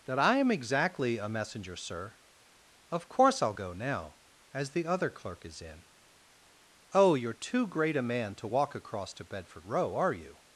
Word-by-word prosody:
"That 130 +1 -2
I 225 - +7
am 270 -3 +4
exactly 135 - +1
a 105 -2 -6
messenger, 105 -4 -6
sir. 85 - -9 0.7
Of 170 +1 -5
course 265 0 +5
I'll 105 - +2
go 95 -4 -9
now, 90 - -5 0.4
as 135 0 -4
the 170 +1 -1
other 180 +2 0
clerk 90 -6 -13
is 85 +1 -13
in." 80 +1 -16 1.1
"Oh, 190 -3 +8
you're 120 -4 -2
too 250 - -1
great 160 -3 0
a 140 - +2
man 120 -4 -2
to - - -9
walk - - 0
across - - -8
to - - -14
Bedford - - -13
Row, - - -1
are - - +2
you? - - -15
130 Hz, 180 wpm, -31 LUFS, 105-180 Hz, 1.1 s, Oh